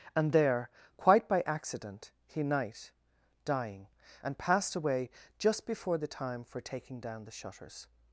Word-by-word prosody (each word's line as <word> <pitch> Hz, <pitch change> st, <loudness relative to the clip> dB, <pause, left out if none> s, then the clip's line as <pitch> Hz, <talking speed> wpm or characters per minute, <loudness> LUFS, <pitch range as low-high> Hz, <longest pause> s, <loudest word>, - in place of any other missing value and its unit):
And 155 Hz, -1 st, +3 dB
there, 125 Hz, -7 st, +4 dB, 0.3 s
quite 195 Hz, +5 st, +8 dB
by 190 Hz, -3 st, +4 dB
accident, 110 Hz, -, -6 dB
he 155 Hz, -, -5 dB
night, 140 Hz, -7 st, -2 dB, 0.5 s
dying, 110 Hz, -9 st, -3 dB, 0.4 s
and 140 Hz, +1 st, -5 dB
passed 180 Hz, +1 st, +3 dB
away 130 Hz, -7 st, 0 dB, 0.3 s
just 215 Hz, 0 st, +2 dB
before 195 Hz, -7 st, -1 dB
the 150 Hz, -1 st, -4 dB
time 125 Hz, -4 st, -7 dB
for 125 Hz, +2 st, -9 dB
taking 130 Hz, -1 st, -10 dB
down 110 Hz, -2 st, -9 dB
the 110 Hz, -, -17 dB
shutters. -, -, -13 dB
135 Hz, 150 wpm, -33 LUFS, 120-160 Hz, 0.5 s, quite